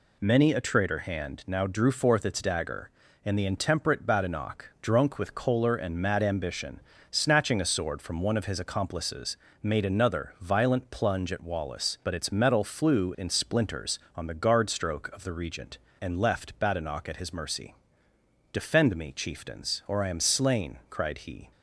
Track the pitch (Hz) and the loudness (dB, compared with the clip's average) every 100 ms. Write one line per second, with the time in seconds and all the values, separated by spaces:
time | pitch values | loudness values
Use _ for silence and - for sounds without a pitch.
0 | _ _ 101 127 151 127 - 120 95 78 | _ _ 4 6 6 4 2 2 2 -2
1 | - 82 69 67 - 95 98 95 123 131 | -4 -6 -6 -10 -4 -2 0 2 2 4
2 | 127 110 101 - 98 85 80 50 50 _ | 4 4 2 -2 -2 -2 -2 -8 -12 _
3 | _ _ 104 104 95 95 - 156 156 143 | _ _ -2 0 0 0 0 0 2 0
4 | 107 104 92 78 57 - - _ - 113 | 2 0 0 -4 -8 -12 -18 _ 2 4
5 | 143 - - - - 117 117 117 87 85 | 4 0 -6 -2 0 2 2 0 -2 -2
6 | 95 104 104 98 87 - 71 62 - - | 2 2 2 2 -2 -6 -10 -12 -20 -20
7 | - - - 151 - 113 87 - 78 73 | -6 -2 4 4 4 0 2 -2 -2 -6
8 | - 85 98 110 104 90 87 107 95 90 | -4 -2 0 0 0 -4 -4 -4 -4 -4
9 | - 69 - - - _ 107 107 98 98 | -6 -6 -8 -10 -14 _ 2 2 4 4
10 | 120 85 67 - 87 98 127 127 131 - | 4 2 -6 -12 0 4 4 2 -2 0
11 | 107 95 87 92 85 85 71 58 - - | 0 2 -2 -6 -4 -4 -4 -4 -6 -2
12 | - 90 - 98 127 117 101 - 156 120 | -4 -2 -2 2 4 4 0 0 2 4
13 | 92 - 90 - - 113 107 69 52 - | 2 -2 -2 -2 0 0 0 -4 -6 -8
14 | - - 82 80 113 117 104 - 85 73 | -8 -10 -8 0 4 4 4 -2 -2 -4
15 | - - - 85 85 - - - _ _ | -8 -10 -8 -6 -6 -8 -14 -18 _ _
16 | 92 87 113 - - - 104 90 78 73 | -4 0 0 0 -8 -2 0 0 -4 -6
17 | - 78 87 87 76 - - _ _ _ | -8 -10 -8 -8 -6 -8 -10 _ _ _
18 | _ _ _ _ _ 101 - 160 143 82 | _ _ _ _ _ -8 2 4 4 2
19 | 76 - - 69 - 52 - - - 101 | -6 -6 -8 -8 -12 -10 -8 -8 -4 -2
20 | 98 85 - - 135 120 73 - - - | -2 0 0 2 2 2 -2 -10 -12 -4
21 | 78 71 - 62 - _ | -4 -4 -12 -14 -16 _